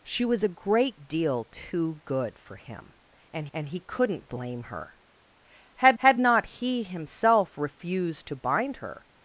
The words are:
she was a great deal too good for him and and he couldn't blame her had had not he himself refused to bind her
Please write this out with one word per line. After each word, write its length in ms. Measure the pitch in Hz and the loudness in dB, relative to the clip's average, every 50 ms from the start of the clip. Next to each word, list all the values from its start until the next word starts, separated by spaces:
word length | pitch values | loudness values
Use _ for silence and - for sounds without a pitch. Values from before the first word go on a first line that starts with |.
| _ | _
she 220 | - - - 240 | -6 -2 -2 2
was 180 | 233 240 202 208 | 2 2 2 2
a 60 | 202 | 0
great 580 | 170 - - 196 214 233 254 277 214 - 143 | -2 -4 0 2 4 4 4 2 -2 -10 -10
deal 380 | - - 165 165 147 127 120 113 | -4 -2 0 2 2 0 0 -2
too 560 | _ - - - - - 170 165 160 160 151 _ | _ -10 -12 -10 -4 -2 -2 -2 -2 -4 -8 _
good 340 | - 135 131 127 107 - - | -4 -2 -2 -2 -4 -6 -12
for 160 | - - 98 | -18 -18 -18
him 400 | 98 - - 113 - - - - _ _ _ _ _ _ _ | -16 -14 -14 -14 -14 -16 -18 -20 _ _ _ _ _ _ _
and 160 | - 160 151 139 | -10 -10 -10 -6
and 160 | - 160 151 | -6 -8 -6
he 120 | 139 160 180 | -6 -8 -10
couldn't 480 | - - - - 254 208 180 - - | -10 -8 0 0 0 0 0 -6 -8
blame 360 | - - 120 123 123 123 123 117 | -10 -10 -8 -6 -8 -8 -8 -10
her 380 | - 110 82 76 69 - _ _ _ _ _ _ _ _ _ _ _ - - - _ _ | -8 -10 -10 -10 -12 -16 _ _ _ _ _ _ _ _ _ _ _ -20 -20 -20 _ _
had 220 | - 247 262 247 - | 6 6 6 6 8
had 220 | - 269 262 240 | 4 4 4 6
not 280 | 254 247 240 220 - | 4 4 4 4 2
he 360 | - - - 240 254 254 240 | -2 -10 -6 -4 -2 -2 -4
himself 760 | 220 180 185 170 156 147 - - - 226 233 220 185 - - - | -4 -6 -8 -8 -6 -6 -4 2 4 6 6 6 4 0 -4 -6
refused 680 | 147 139 - _ - 170 185 185 180 170 156 - - | -6 -6 -6 _ -6 -4 -2 -2 -2 -2 -4 -6 -8
to 80 | - 147 | -10 -10
bind 420 | 131 - 123 135 175 247 277 262 | -4 -2 0 0 0 0 -2 -6
her 300 | - - 87 65 - - _ _ _ | -8 -10 -12 -12 -12 -18 _ _ _